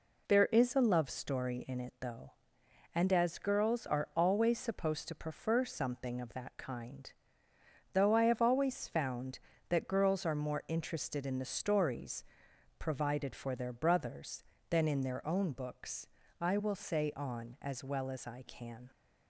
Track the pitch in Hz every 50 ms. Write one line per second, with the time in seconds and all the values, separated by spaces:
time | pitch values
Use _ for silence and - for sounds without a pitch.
0 | _ _ _ _ _ - 202 202 202 - - 233 247 240 - 277 254 220 196 165
1 | 147 - - - - - 139 127 127 127 123 123 123 - 127 127 123 123 _ _
2 | - 123 117 123 131 131 _ _ _ _ _ _ _ _ _ - - _ _ 170
3 | 180 185 185 175 175 170 - - - 202 202 202 214 220 240 233 - - 151 147
4 | - - _ 170 170 185 196 208 226 233 240 - - - - - - 160 156 -
5 | - - 160 _ - 160 - - - 214 226 247 262 - - - 147 127 123 -
6 | - 123 120 123 123 117 - 127 123 - _ - - - 127 120 117 120 135 135
7 | 135 - - _ _ _ _ _ _ _ _ _ _ - - - _ _ - 190
8 | 196 208 220 226 226 226 233 233 233 240 254 269 277 269 - - - - - 160
9 | 139 131 127 120 131 131 127 - - - - _ _ _ 175 170 - - 190 196
10 | 196 190 196 185 - 170 151 147 147 151 147 147 - - 160 165 - - - 156
11 | - - - 143 123 135 131 131 131 - - - - - 208 208 180 139 120 -
12 | 143 131 - - - - - - - - _ _ _ _ _ _ - 160 147 127
13 | 151 143 147 143 143 135 - - - 139 131 120 127 123 123 120 - 165 175 175
14 | 139 117 - - 143 - - - - - _ _ _ _ - 165 156 156 147 139
15 | 131 131 127 127 - 151 170 196 202 170 123 - 127 127 - _ - - - -
16 | - _ - _ - - _ _ 170 175 196 208 202 214 202 - - - 170 156
17 | 151 151 - - 143 131 120 117 117 117 123 _ - 143 135 - - 131 139 135
18 | 131 131 131 127 - 123 117 127 127 - - - 120 117 117 117 123 127 _ _
19 | _ _ _ _ _